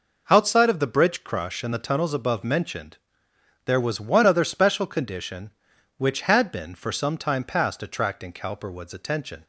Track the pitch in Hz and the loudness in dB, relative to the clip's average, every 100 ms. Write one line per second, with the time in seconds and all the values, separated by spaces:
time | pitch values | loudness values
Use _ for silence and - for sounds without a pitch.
0 | _ _ - 196 208 233 233 175 139 135 | _ _ 6 6 6 4 4 2 0 2
1 | 175 - - 101 87 - 120 117 - 139 | 2 0 -6 -6 -4 -6 -6 -6 -2 -2
2 | 165 143 120 113 117 151 170 85 76 - | 0 -2 -2 -2 0 -2 -2 -8 -14 -20
3 | _ _ _ _ _ _ - 131 120 110 | _ _ _ _ _ _ 0 2 2 -4
4 | 107 190 214 175 160 - 190 - 190 - | 2 6 6 4 0 2 2 2 -4 -4
5 | 117 92 - 92 104 _ _ _ _ _ | -4 -8 -8 -10 -14 _ _ _ _ _
6 | 135 135 - 220 202 92 82 95 113 - | -2 -2 2 2 2 -6 -10 -8 -8 -4
7 | 143 160 - 131 123 180 123 - 98 - | -4 -2 -2 -4 -2 -2 -2 -4 -10 -2
8 | 107 - 92 - 95 101 104 90 85 101 | -2 -2 -14 -8 -8 -8 -10 -10 -12 -12
9 | - 156 135 78 | -6 -6 -6 -14